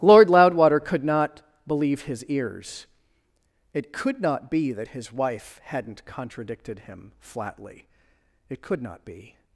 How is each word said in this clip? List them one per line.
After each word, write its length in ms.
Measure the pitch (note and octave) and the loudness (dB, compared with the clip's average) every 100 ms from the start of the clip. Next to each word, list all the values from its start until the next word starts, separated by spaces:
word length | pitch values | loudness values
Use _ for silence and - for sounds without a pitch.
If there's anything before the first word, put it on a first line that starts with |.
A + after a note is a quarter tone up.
Lord 280 | F#3 G#3+ F3 | 10 8 10
Loudwater 500 | F3+ F3+ E3+ D#3 D3 | 8 6 6 4 4
could 240 | D3 E3 | -2 -4
not 380 | D3 D3+ D3+ - _ _ - | -2 -2 -2 -6 _ _ -8
believe 360 | D3 D3 C#3 | -4 -2 -4
his 220 | - A#2+ | -8 -12
ears. 640 | B2+ C#3 A#2 F#2+ F2+ - - _ _ _ _ _ _ _ _ | -6 -6 -6 -10 -16 -18 -20 _ _ _ _ _ _ _ _
It 200 | D3 - | -10 -10
could 260 | - C4 C4+ | -6 -6 -4
not 300 | F3 C#3 - | -4 -4 -4
be 240 | D#3+ C#3+ | -4 -4
that 160 | G#2+ A2+ | -6 -10
his 240 | C3 A2 | -14 -14
wife 480 | A#2+ C3 A2 - - | -6 -6 -6 -14 -20
hadn't 420 | - C3+ A2 G#2 | -12 -10 -10 -20
contradicted 760 | - - B2 - A2 A2+ - G2+ | -18 -14 -14 -14 -14 -14 -14 -16
him 320 | - F#2 G2+ _ | -18 -20 -20 _
flatly. 680 | - A#2+ G2+ - G2+ - _ _ _ _ _ _ _ | -16 -12 -12 -12 -20 -20 _ _ _ _ _ _ _
It 120 | - | -16
could 200 | - F3+ | -8 -8
not 240 | A#2 E2 | -8 -16
be. 300 | - F2 G#2+ _ _ | -20 -20 -20 _ _